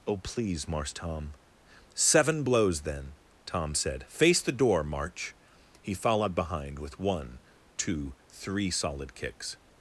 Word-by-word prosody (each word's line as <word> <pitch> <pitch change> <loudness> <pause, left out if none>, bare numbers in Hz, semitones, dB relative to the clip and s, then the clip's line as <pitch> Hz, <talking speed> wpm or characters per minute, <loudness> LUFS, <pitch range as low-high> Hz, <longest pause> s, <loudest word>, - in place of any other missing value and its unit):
oh, 105 - 0
please, 95 -5 -4
Marse 75 -1 -4
Tom!" 80 -3 -8 0.6
Seven 155 -1 +6
blows 110 - +3
then 70 -1 -8 0.3
Tom 75 -1 -3
said, - - 0
"Face 175 +3 +6
the - - -1
door 130 - +4
march!" 75 +3 -6 0.5
He 100 - -5
followed 105 -1 +1
behind 80 -6 -4
with 75 +2 -12
one, 80 -11 -3 0.4
two, 70 -2 -3
three 100 -1 -3
solid 70 -5 -3
kicks. - - -7
85 Hz, 135 wpm, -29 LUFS, 75-105 Hz, 0.6 s, Seven